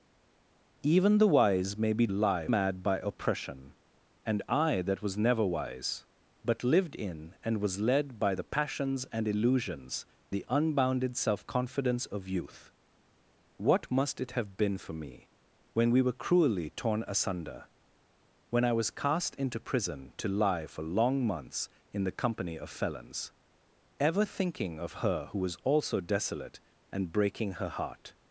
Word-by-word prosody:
Even 185 +8 +6
the 215 -1 +8
wise 95 - +4
may 110 0 +2
be 115 +2 +4
lie 100 0 +1
mad 95 -5 +1
by 95 -1 +2
oppression, 70 -9 -4 0.5
and 105 -2 0
I 150 - +3
that 95 +3 -1
was 100 -2 -3
never 115 0 +4
wise, 75 -8 -3 0.4
but 115 0 0
lived 160 +6 +4
in 85 -3 -8
and 115 -2 -1
was 100 -2 0
led 130 +2 +1
by 100 -3 +2
the 90 -1 -3
passions 135 -2 -1
and 110 -1 -1
illusions 105 - 0 0.3
the 100 - -3
unbounded 130 -3 +2
self 105 -3 0
confidence 125 0 -1
of 100 -2 -7
youth, 95 -2 -6 0.9
what - - +3
must 135 +2 +1
it 130 0 -4
have 105 -6 -4
been 100 -3 +1
for 80 - -9
me 70 -5 -11 0.5
when 115 +1 +4
we 130 +2 +6
were 125 -1 -1
cruelly 120 - +4
torn 110 -2 -1
asunder; 90 - -2 0.8
when 120 0 +3
I 120 - +3
was 115 0 +2
cast 150 +5 0
into 130 -4 -2
prison 85 - -3
to - - -3
lie 95 -5 +1
for 75 - -10
long 115 +10 +2
months 80 - -3 0.2
in 100 -1 -2
the 95 -1 -3
company 95 -9 -2
of - - -10
felons, - - -5 0.7
ever 165 +9 +4
thinking 170 - -3
of 85 0 -7
her - - +1
who 100 +1 -5
was 90 -1 -2
also 145 -6 +2
desolate 100 +3 -3 0.3
and 95 -4 -3
breaking 100 -3 0
her - - -2
heart! - - -7
110 Hz, 155 wpm, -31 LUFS, 95-130 Hz, 0.9 s, the